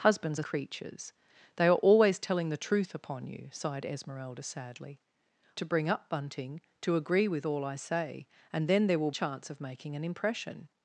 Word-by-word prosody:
"Husbands 160 -8 +4
are - - -2
creatures; 150 -2 -7 0.4
they 170 - +5
are 175 - +9
always 205 -1 +9
telling 180 -5 -1
the 150 - -2
truth 200 +1 0
upon 145 -4 -8
you!" - - -12
sighed 140 -1 -5
Esmeralda 130 -2 -8
sadly. 135 +1 -10 0.6
"to 190 - -3
bring 165 -1 +1
up - - -1
Bunting 145 0 -6 0.2
to 175 - +2
agree 180 +6 +3
with 160 -7 -2
all 145 -3 -2
I 140 0 -5
say, 165 +4 -4 0.3
and 160 +1 -1
then 200 +3 +6
there 180 -5 +4
will 155 -1 +1
chance 140 +1 -4
of 150 - -11
making 140 +1 -9
an 155 - -5
impression. 175 -2 -4
155 Hz, 185 wpm, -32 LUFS, 140-175 Hz, 0.6 s, are